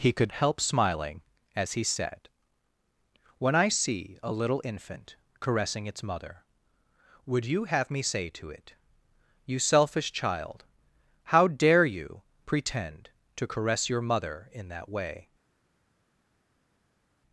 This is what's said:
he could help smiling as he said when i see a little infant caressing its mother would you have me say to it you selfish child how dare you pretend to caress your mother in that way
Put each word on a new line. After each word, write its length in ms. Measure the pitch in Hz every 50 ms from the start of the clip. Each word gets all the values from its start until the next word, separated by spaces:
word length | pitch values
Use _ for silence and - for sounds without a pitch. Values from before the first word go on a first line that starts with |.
he 120 | - 127 117
could 180 | - 120 104
help 280 | - - 147 147 - -
smiling 600 | - - - 127 107 95 82 78 76 76 78 87 _ _ _ _ _ _ _
as 180 | 104 95 - -
he 100 | 117 110
said 460 | - - - 92 - - - _ - _ _ _ _ _ _ _ _ _ _ _ _ _ _ _ _ _ _ _ _ _
when 160 | _ 127 131 147
i 160 | 165 190 214
see 480 | - - - - 117 92 87 95 92 - -
a 80 | 117
little 280 | 110 107 117 117 131 139 -
infant 520 | 123 107 90 - - - - - - - _ _ _ _ _
caressing 460 | - 131 120 110 101 - - 110 104
its 160 | 101 - -
mother 420 | - 101 90 85 - 80 87 - _ _ _ _ _ _ _ _ _ _ _ _ _ _ - - _
would 180 | 135 123 123 113
you 200 | 120 151 202 226
have 260 | 175 165 143 127 -
me 100 | 143 139
say 280 | 127 - - 104 90 82
to 180 | - - - 78
it 240 | 73 - _ - - _ _ _ _ _ _ _ _ _ _ _ _ _ _
you 140 | - 127 131
selfish 520 | - - 160 147 151 147 - 160 147 -
child 540 | - - - 107 90 82 78 - - - - _ _ _ _ _ _ _ _ _ _ _ _
how 220 | - - 165 180
dare 380 | 185 151 127 156 151 165 175 170
you 380 | 139 98 87 73 - - 98 _ _ _ _ _
pretend 640 | - - 147 - - - 123 90 78 78 - - - _ _ _ _ _
to 100 | - 127
caress 420 | 110 - 113 107 113 113 110 -
your 140 | - 123 120
mother 480 | 120 117 120 107 85 78 76 80 - -
in 180 | - 120 98 87
that 200 | 85 85 - -
way 400 | 101 101 92 80 - - - _ _ _ _ _ _ _ _ _ _ _ _ _ _ _ _ _ _ _ _ _ _ _ _ _ _ _ _ _ _ _ _ _ _ _ _ _ _ _ _ _